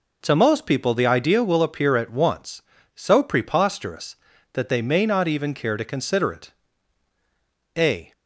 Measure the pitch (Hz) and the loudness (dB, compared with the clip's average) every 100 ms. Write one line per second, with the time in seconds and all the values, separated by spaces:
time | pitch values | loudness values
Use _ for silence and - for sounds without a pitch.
0 | _ _ - 151 254 302 - 139 123 117 | _ _ 0 4 4 4 0 0 0 0
1 | 123 123 135 214 220 165 160 - 143 123 | 2 2 2 0 2 0 0 0 0 0
2 | 117 117 160 87 - - _ _ _ - | -2 -2 -2 -2 -12 -20 _ _ _ -16
3 | - 226 277 135 - 160 196 - 98 80 | 2 2 4 -4 0 0 0 -2 -12 -12
4 | - - _ _ _ - 123 123 117 165 | -16 -18 _ _ _ -8 -2 -2 0 0
5 | 214 190 170 151 143 139 117 107 110 135 | 2 0 -2 -2 -4 -4 -4 -4 -6 -8
6 | - 196 143 85 - _ _ _ _ _ | -2 0 -2 -4 -20 _ _ _ _ _
7 | _ _ _ _ _ _ _ - 160 95 | _ _ _ _ _ _ _ 0 0 0
8 | - _ | -10 _